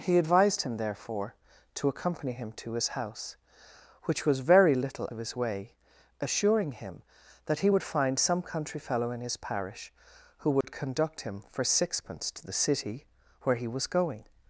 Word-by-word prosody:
He 180 -1 +3
advised 180 +4 +5
him, 120 -5 -4
therefore, 105 -1 -5 0.4
"to 140 - 0
accompany 145 -1 -2
him 120 -3 -9
to 115 +1 -9
his 115 -1 0
house, - - -6 0.7
which - - -1
was 140 -3 +3
very 175 +3 +8
little 130 +1 -3
of 115 - -9
his 115 +2 -6
way," 110 -3 -4 0.4
assuring 205 -7 +2
him 100 -7 -12 0.4
"that 155 -1 0
he 200 - +4
would 195 -1 +4
find 135 -4 0
some 175 +5 +4
country 160 -3 -6
fellow 120 -4 -2
in 120 - -6
his 120 0 -3
parish 95 -2 -7 0.4
who 155 - 0
would 135 -1 +1
conduct 155 +1 -3
him 100 -1 -8
for - - -3
sixpence - - +1
to - - -14
the - - -7
city 135 -2 0 0.4
where 130 -2 +2
he 120 0 -5
was 130 +4 -2
going." 165 -11 -1
130 Hz, 175 wpm, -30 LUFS, 115-160 Hz, 0.7 s, very